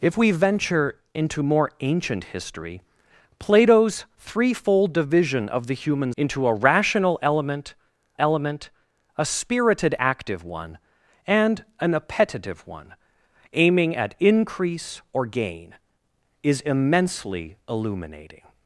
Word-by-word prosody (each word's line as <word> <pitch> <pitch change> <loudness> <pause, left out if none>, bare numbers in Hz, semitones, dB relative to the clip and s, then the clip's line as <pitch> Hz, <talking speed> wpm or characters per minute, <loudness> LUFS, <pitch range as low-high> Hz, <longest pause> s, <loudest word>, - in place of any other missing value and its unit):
If 170 +2 +1
we 230 -2 +5
venture 180 -5 +1 0.2
into 155 -1 -3
more 150 0 +2
ancient 135 - -3
history, 85 0 -11 0.6
Plato's 220 -1 +5
threefold 205 -6 +1
division 155 -7 +1
of 120 +2 -5
the 135 - -3
human 140 0 -2
into 135 -2 -2
a 115 - +3
rational 185 - +3
element 145 -1 -2 0.4
element, 150 0 -1 0.5
a - - 0
spirited 225 -9 +1
active 125 -9 -2
one, 80 -1 -12 0.5
and 215 +2 +2
an 170 -1 0
appetitive 155 - -3
one, - - -17 0.6
aiming 170 +1 +4
at - - -4
increase 185 -5 +1
or 130 -1 -1
gain, 100 -8 -7 0.7
is 145 -3 +1
immensely 135 - -1
illuminating. 90 -9 -8
150 Hz, 110 wpm, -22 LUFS, 120-180 Hz, 0.7 s, we